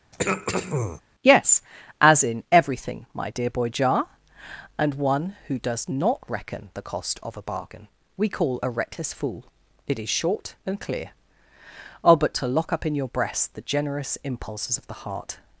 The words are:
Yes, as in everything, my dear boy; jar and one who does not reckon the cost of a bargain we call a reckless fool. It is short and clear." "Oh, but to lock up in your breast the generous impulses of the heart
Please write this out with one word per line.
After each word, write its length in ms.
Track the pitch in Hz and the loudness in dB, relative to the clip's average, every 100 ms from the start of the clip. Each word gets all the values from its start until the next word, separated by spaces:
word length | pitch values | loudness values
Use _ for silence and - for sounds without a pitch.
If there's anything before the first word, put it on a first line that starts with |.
| _ - - 196 - 185 185 151 104 78 _ _ | _ -4 -2 -2 -2 -4 -2 -4 -4 -8 _ _
Yes, 400 | 254 277 - - - - - - | 6 8 6 2 0 -20 -20 6
as 220 | 151 151 | 8 8
in 220 | 123 113 - | 4 -2 6
everything, 540 | 175 151 127 - 117 113 | 6 6 -4 -6 -8 -10
my 160 | - 101 | -8 -6
dear 200 | 113 120 | -2 -2
boy; 200 | 123 120 | 0 -2
jar 360 | 120 131 135 - _ _ - - - - - | 2 2 2 -2 _ _ -20 -18 -16 -12 -2
and 160 | 151 | -2
one 420 | 139 139 139 180 202 - | 0 0 0 -2 -8 -6
who 100 | 131 | -4
does 300 | 123 117 - | -2 -4 -4
not 320 | 135 185 - - | 0 0 0 -4
reckon 420 | 107 - 101 98 | -8 -6 -10 -10
the 80 | - | -12
cost 380 | - 92 - - | -6 -6 -6 -8
of 120 | - 104 | -8 -10
a 60 | |
bargain 460 | 104 92 90 95 101 _ _ - | -8 -8 -8 -16 -20 _ _ -4
we 140 | 208 | -4
call 300 | - 156 127 | 0 -2 0
a 80 | 131 | -2
reckless 420 | 117 - - 165 | -2 -4 -6 -10
fool. 320 | - 135 110 - _ _ _ - | -4 -6 -6 -14 _ _ _ -6
It 120 | 131 | -4
is 100 | 110 | -2
short 460 | - 165 208 - - - | -2 0 -2 -6 -10 -6
and 140 | 202 | -6
clear." 300 | - 87 - _ _ _ _ - - - - - | -4 -6 -6 _ _ _ _ -20 -20 -20 -20 2
"Oh, 120 | 170 160 | 6 8
but 180 | 147 | 6
to 120 | - 127 | 0 0
lock 260 | 135 - | 0 0
up 120 | 160 | -2
in 100 | 160 | -2
your 140 | 147 131 | -2 -2
breast 460 | 127 107 - - | -2 -2 -2 -6
the 60 | - | -8
generous 560 | - 143 147 143 135 - | -2 -2 -2 -4 -6 -6
impulses 540 | 131 120 - 107 - - | -6 -6 -6 -8 -6 -6
of 80 | - | -6
the 60 | |
heart 440 | - 107 98 - - _ - | -10 -6 -8 -8 -16 _ -20